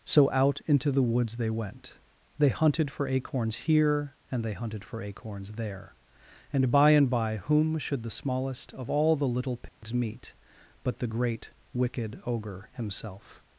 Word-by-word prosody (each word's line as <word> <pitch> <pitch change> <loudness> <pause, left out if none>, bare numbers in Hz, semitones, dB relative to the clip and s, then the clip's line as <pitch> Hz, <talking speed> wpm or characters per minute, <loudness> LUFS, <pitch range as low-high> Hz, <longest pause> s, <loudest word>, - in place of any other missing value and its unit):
So 145 -2 +8
out 135 +1 +3
into 145 -1 +4
the 135 0 +3
woods 115 -1 +1
they 115 -2 -1
went. 110 -3 -6 0.4
They 145 -2 +5
hunted 155 +1 +2
for 140 0 -3
acorns 130 -4 -1
here 150 -3 +2 0.2
and 125 -3 -1
they 110 -2 -2
hunted 110 -2 -6
for 115 +4 -8
acorns 100 0 -8
there, 105 -3 -7 0.6
and 130 -3 +2
by 145 +2 +8
and 145 -3 +6
by 115 -3 0
whom 150 - +2
should 140 -5 -3
the 115 - -5
smallest 130 +1 -3
of 130 -3 -9
all 155 +2 +4
the 140 -2 0
little 125 0 -1
pigs 115 -1 -13
meet 120 -1 -3 0.5
but 125 0 -2
the 125 - -1
great, 115 0 -2 0.2
wicked 120 -3 -2
ogre 105 -5 -5
himself. 105 -4 -6
125 Hz, 170 wpm, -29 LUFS, 110-140 Hz, 0.6 s, So